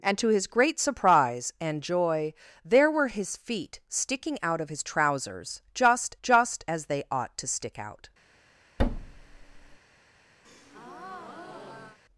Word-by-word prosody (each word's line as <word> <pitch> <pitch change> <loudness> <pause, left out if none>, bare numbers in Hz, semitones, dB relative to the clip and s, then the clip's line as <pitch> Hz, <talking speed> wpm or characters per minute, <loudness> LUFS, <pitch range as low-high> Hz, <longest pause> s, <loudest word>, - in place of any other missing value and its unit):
And 200 0 +1
to 230 +2 +1
his 205 -2 +2
great 260 +8 +2
surprise 175 - +3
and 155 -3 -5
joy 160 -2 -1 0.3
there 270 - +6
were 295 -3 +1
his 205 -4 -6
feet 235 - -8
sticking 275 +3 -3
out 165 -1 -1
of 155 - -8
his 150 -3 -6
trousers, 140 - -2
just 240 -1 +3
just 240 -1 +4
as 160 -2 -5
they 145 -1 -3
ought - - -4
to - - -7
stick - - -4
out! - - -14
190 Hz, 120 wpm, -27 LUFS, 155-245 Hz, 0.3 s, there